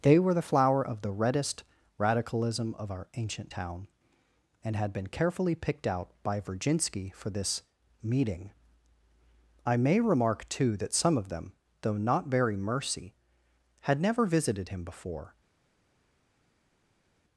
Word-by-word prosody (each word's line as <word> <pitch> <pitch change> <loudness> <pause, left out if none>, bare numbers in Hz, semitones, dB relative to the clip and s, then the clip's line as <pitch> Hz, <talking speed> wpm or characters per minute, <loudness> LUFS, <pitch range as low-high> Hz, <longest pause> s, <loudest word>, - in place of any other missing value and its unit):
They 145 +3 +10
were 185 +1 +5
the 170 - +2
flower 135 -3 +5
of 120 -4 -6
the 105 - -3
reddest 125 +8 0 0.3
Radicalism 115 +1 +1
of 105 0 -7
our 95 0 -9
ancient 110 -2 -6
town, 90 +1 -8 0.7
and 110 -1 -3
had 105 -1 -2
been 95 -1 -6
carefully 175 - 0
picked 150 -1 -4
out 90 -1 -3
by 105 0 -1
Virginsky 95 - -1
for 110 - -9
this 100 -2 -1 0.4
"meeting." 110 -6 -1 1.1
I 120 0 +4
may 140 - +5
remark, 125 - +3
too, 120 -7 +1
that - - -4
some 170 -3 +5
of 100 -6 -3
them 90 +3 -9 0.3
(though 110 -2 -1
not 120 +7 +1
very 125 -5 +2
mercy) 120 +7 -3 0.7
had 140 +1 +2
never 230 +4 +3
visited 120 - +1
him 90 -3 -8
before. 95 - -11
115 Hz, 140 wpm, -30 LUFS, 100-140 Hz, 1.1 s, They